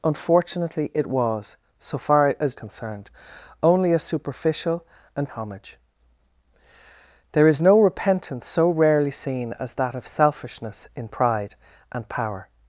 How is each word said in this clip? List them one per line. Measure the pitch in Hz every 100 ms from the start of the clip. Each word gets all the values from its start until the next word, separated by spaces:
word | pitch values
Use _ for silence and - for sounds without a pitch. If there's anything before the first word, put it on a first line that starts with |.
Unfortunately, | 160 151 - 170 170 175 170 - 151
it | 151 143
was, | 131 117 110 104 - _ _
so | - 139
far | - 147 143 -
as | 147
Concerned, | - 107 - 110 104 104 - - - - -
only | 165 185 185
a | 165
superficial | - 156 - - 160 156 165 170 _ _ _
and | - 143
homage. | - 107 95 - - _ _ _ _ _ _ _ _ _ _ - - _ _ _
There | 156 156
is | 143
no | 175 214
repentance | 202 - 196 190 - 127 -
so | - 170
rarely | 160 156 151 143
seen | 139 143 131 120 117
as | 127
that | - 127
of | 127 -
selfishness | - 151 - 131 - 113 - -
in | - 113
pride | - 123 110 104 - _ _ _
and | 123 113
power. | - 110 95 - _